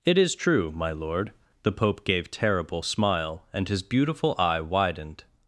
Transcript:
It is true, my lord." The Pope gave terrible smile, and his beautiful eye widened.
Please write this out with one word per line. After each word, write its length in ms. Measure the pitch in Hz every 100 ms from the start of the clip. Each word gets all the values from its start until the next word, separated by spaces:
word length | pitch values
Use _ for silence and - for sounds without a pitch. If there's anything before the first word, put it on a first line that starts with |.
It 140 | - 180
is 180 | 180
true, 360 | - - 143 82
my 200 | 80 82
lord." 400 | 78 80 85 104 - _ _
The 80 | 107
Pope 320 | 98 107 98
gave 280 | - 92 85
terrible 500 | - 110 95 80 85
smile, 680 | - - 104 87 80 82 _
and 140 | 98 92
his 160 | 98
beautiful 520 | 90 123 147 156 156 -
eye 220 | 87 82
widened. 640 | 80 95 92 82 78 80 _ _